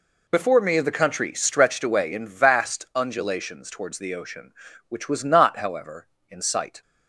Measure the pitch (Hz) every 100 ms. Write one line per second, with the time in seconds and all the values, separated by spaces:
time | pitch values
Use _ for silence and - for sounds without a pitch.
0 | _ _ _ 170 240 254 196 160 143 -
1 | 160 - 98 - - - 127 - 123 110
2 | 82 104 110 95 135 123 - - - 131
3 | 127 110 101 92 - 78 - - 92 -
4 | 95 90 - - 62 - - - _ 117
5 | - 143 139 165 135 - 101 82 78 80
6 | _ _ _ 90 - - 76 - _ _